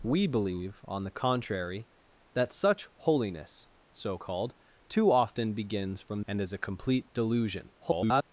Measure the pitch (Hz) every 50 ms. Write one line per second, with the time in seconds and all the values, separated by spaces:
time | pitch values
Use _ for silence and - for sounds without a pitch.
0 | - 113 135 185 202 170 127 113 101 95 90 87 90 95 98 - - - 98 98
1 | 95 95 - - - 127 127 127 117 - 104 92 90 87 92 104 117 _ _ _
2 | _ _ _ _ _ _ _ 127 123 - - - - 196 202 - - - _ -
3 | - 165 156 139 117 101 87 78 73 - - - - _ _ _ _ _ - -
4 | - 107 95 87 - - 90 90 107 127 - _ _ _ _ _ _ _ - 220
5 | 220 196 127 127 117 107 - - 113 110 104 110 107 101 107 101 98 95 95 90
6 | - - 107 104 104 - 101 101 98 87 101 95 - - 98 - - 131 131 127
7 | - _ _ 123 113 110 117 120 117 107 98 120 - - _ _ - - - 85
8 | 98 110 120 139 - _